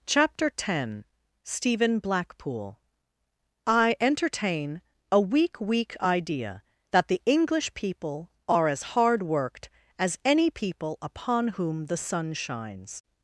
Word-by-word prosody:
CHAPTER 305 Hz, +2 st, +4 dB
ten 130 Hz, -, -4 dB, 0.4 s
STEPHEN 230 Hz, -2 st, +1 dB
BLACKPOOL 145 Hz, -, -5 dB, 0.9 s
I 230 Hz, +1 st, +5 dB
ENTERTAIN 200 Hz, -, 0 dB, 0.3 s
a 200 Hz, +1 st, +7 dB
weak 295 Hz, -, +1 dB
weak 230 Hz, +2 st, -1 dB
idea 155 Hz, -, -1 dB, 0.3 s
that 185 Hz, -2 st, +5 dB
the 185 Hz, -1 st, 0 dB
English 320 Hz, +3 st, +3 dB
people 170 Hz, -5 st, -6 dB
are 165 Hz, -2 st, +4 dB
as 140 Hz, -3 st, -1 dB, 0.2 s
hard 235 Hz, -3 st, +5 dB
worked 150 Hz, -7 st, -3 dB, 0.3 s
as 185 Hz, 0 st, 0 dB
any 315 Hz, +5 st, +6 dB
people 170 Hz, -, -5 dB
upon 235 Hz, +10 st, -1 dB
whom 165 Hz, -6 st, -4 dB
the 170 Hz, +2 st, -3 dB
sun 165 Hz, -2 st, -3 dB
shines. 110 Hz, -9 st, -8 dB
185 Hz, 120 wpm, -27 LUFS, 155-235 Hz, 0.9 s, a